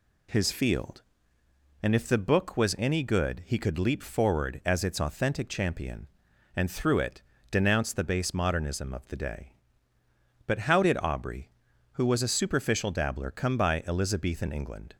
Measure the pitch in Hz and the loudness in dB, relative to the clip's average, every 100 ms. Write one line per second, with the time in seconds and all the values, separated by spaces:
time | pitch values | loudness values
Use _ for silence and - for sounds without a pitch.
0 | _ _ - 110 92 - 127 71 - - | _ _ -2 0 0 0 0 0 -2 -14
1 | _ _ _ _ _ _ _ _ 107 113 | _ _ _ _ _ _ _ _ 2 2
2 | - 117 92 156 - - 107 - 123 156 | 2 0 4 2 2 0 0 2 0 0
3 | 131 104 69 65 - 117 101 82 98 147 | 2 2 2 -2 -4 -2 0 0 0 0
4 | - - 110 82 67 62 - 90 92 - | -4 2 2 2 -2 -4 0 0 0 -2
5 | 73 - 131 139 - - 92 82 67 57 | -4 0 -2 -2 -6 -2 -4 -4 -8 -10
6 | - _ _ _ _ - 90 - 160 113 | -14 _ _ _ _ -2 -2 0 2 2
7 | 62 - _ _ _ 98 98 110 113 - | 0 -6 _ _ _ 2 4 4 2 -4
8 | 90 92 90 90 90 87 73 69 67 62 | 0 0 0 0 0 2 -2 -4 -6 -8
9 | - 67 65 52 - _ _ _ _ _ | -10 -6 -6 -8 -14 _ _ _ _ _
10 | _ _ _ _ - 107 107 175 185 117 | _ _ _ _ -4 -2 2 4 4 2
11 | 82 69 62 60 - _ _ _ _ - | 0 -2 -6 -10 -14 _ _ _ _ -2
12 | 123 120 123 - 196 143 - 110 104 87 | 2 2 0 0 0 0 0 -2 0 -2
13 | 71 67 67 - 127 127 92 80 - 87 | -2 -2 -8 -4 -2 2 2 0 -2 -2
14 | 98 101 87 80 80 71 65 52 53 | 0 0 -2 -2 -4 -4 -6 -10 -14